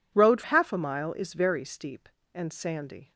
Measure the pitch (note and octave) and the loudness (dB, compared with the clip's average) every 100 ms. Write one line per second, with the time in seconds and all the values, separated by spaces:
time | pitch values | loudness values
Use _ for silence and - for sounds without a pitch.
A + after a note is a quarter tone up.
0 | _ G3+ G#3+ A#3 - D#4 E4+ F#3 D3 C#3 | _ 6 6 6 2 2 2 -4 -4 -4
1 | D#3 - F#3 E3 F#3 D#3 C3+ - C#3+ B2+ | -4 -6 -8 0 0 0 -6 -12 -12 -12
2 | _ _ _ F3 E3 - F3 D#3+ C#3+ - | _ _ _ -10 -10 -6 -8 -6 -10 -14
3 | - | -18